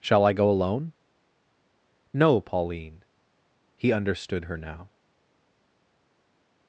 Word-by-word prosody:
Shall 105 -3 +5
I 100 - +6
go 100 +1 +3
alone?" 100 - 0 1.2
"No, 150 -5 +5
Pauline." 85 -1 -6 0.7
He 125 0 +1
understood 100 -4 -3
her 85 -1 -8
now. 80 +4 -14
95 Hz, 90 wpm, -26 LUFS, 85-105 Hz, 1.2 s, I